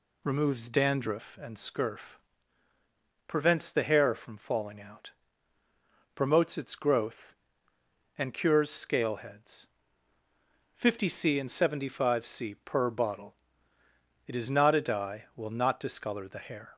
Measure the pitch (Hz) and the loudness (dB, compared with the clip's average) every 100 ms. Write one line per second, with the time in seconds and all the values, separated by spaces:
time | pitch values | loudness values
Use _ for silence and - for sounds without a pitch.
0 | _ _ 143 139 147 123 117 139 139 139 | _ _ -2 2 2 0 0 2 2 2
1 | 117 107 - - 139 110 - - 123 104 | -2 -6 -8 -14 -12 -8 -6 -2 -2 -4
2 | - - _ _ _ _ _ _ _ _ | -16 -20 _ _ _ _ _ _ _ _
3 | _ _ - 156 156 165 - 151 123 151 | _ _ -6 0 2 4 2 0 4 4
4 | 139 107 - 104 - 120 104 104 101 107 | 4 0 -8 -16 -4 -4 -4 -12 -18 -20
5 | - _ _ _ _ _ _ _ _ _ | -20 _ _ _ _ _ _ _ _ _
6 | _ - 139 156 165 - 131 - 147 131 | _ -4 4 4 4 -2 -4 -2 2 2
7 | 110 - - _ _ _ _ _ _ _ | 0 -8 -20 _ _ _ _ _ _ _
8 | _ - 131 - 165 151 147 - - 135 | _ -8 -6 0 4 4 4 -2 0 0
9 | 113 101 113 107 - - - _ _ _ | 0 -2 -10 -16 -14 -14 -14 _ _ _
10 | _ _ _ _ _ _ _ _ 240 233 | _ _ _ _ _ _ _ _ 2 2
11 | 185 - 165 143 131 - 165 147 135 - | 0 2 2 0 0 2 2 0 -6 0
12 | 127 120 - - 113 101 - 143 127 113 | 2 2 -2 -6 -6 -8 -2 0 0 0
13 | 113 98 101 _ _ _ _ _ _ _ | -2 -2 -12 _ _ _ _ _ _ _
14 | _ _ - 123 117 139 147 151 139 104 | _ _ -8 -4 0 4 4 4 0 -2
15 | 98 107 - - 107 117 127 131 135 - | -4 -8 -14 -10 -8 0 0 0 -4 -4
16 | 110 104 98 101 - 107 113 | -4 -6 -8 -12 -12 -14 -14